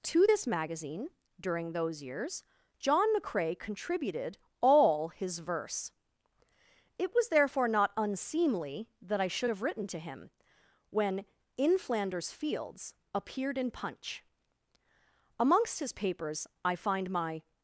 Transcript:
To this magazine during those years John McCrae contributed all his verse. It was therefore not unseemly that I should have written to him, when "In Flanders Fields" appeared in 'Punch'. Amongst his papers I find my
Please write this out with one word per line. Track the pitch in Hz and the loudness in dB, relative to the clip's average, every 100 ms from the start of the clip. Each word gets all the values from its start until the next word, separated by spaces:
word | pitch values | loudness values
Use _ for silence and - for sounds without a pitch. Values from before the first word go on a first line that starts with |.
To | - 330 | 2 4
this | 403 427 254 | 6 4 2
magazine | 175 160 160 151 165 294 _ _ - | -2 -2 -6 -6 -8 -8 _ _ -8
during | 185 170 165 | -4 -2 -2
those | 170 165 156 | -2 -2 -4
years | 135 139 294 - _ _ _ _ | -8 -8 -8 -8 _ _ _ _
John | 269 311 440 | 2 4 4
McCrae | 427 - 208 165 180 | 2 0 -2 0 -4
contributed | - 202 - 349 247 147 123 202 _ _ | -8 -8 -4 -2 -2 -4 -6 -8 _ _
all | 254 294 220 151 165 | 6 8 6 4 -2
his | - 185 170 | -4 -6 -6
verse. | 165 165 113 - - _ _ _ _ _ _ _ _ _ _ - | -4 -4 -4 -10 -10 _ _ _ _ _ _ _ _ _ _ -6
It | 349 | 0
was | 466 440 | 2 4
therefore | 311 285 277 240 | 4 4 2 2
not | 220 202 - | 4 2 2
unseemly | 214 196 - 311 339 196 143 147 226 _ | -2 -2 -4 2 2 2 -2 -8 -10 _
that | 180 202 | -4 -2
I | 190 | 0
should | - 247 | 0 -2
have | 196 | -2
written | 240 - 208 | -4 -4 -6
to | 170 | -6
him, | 160 131 82 _ _ _ _ _ _ | -8 -12 -14 _ _ _ _ _ _
when | 214 202 190 - _ _ | 0 0 -2 -8 _ _
"In | - 294 370 | 0 2 2
Flanders | - 226 196 180 - | 2 -2 0 -2 -6
Fields" | - 302 180 104 - - _ _ | -6 -4 -4 -6 -12 -18 _ _
appeared | 202 - - 262 262 | -6 -6 -6 -4 -2
in | 254 | -4
'Punch'. | - 160 - - - _ _ _ _ _ _ _ _ _ _ _ - | -4 -8 -8 -12 -12 _ _ _ _ _ _ _ _ _ _ _ 0
Amongst | 254 370 466 - | 4 4 4 -2
his | 277 | -8
papers | - 196 175 156 156 - _ | -2 -4 -2 -6 -6 -10 _
I | 180 | -4
find | 180 208 190 185 | -2 -2 -2 -2
my | 185 165 160 _ _ | -2 -2 -6 _ _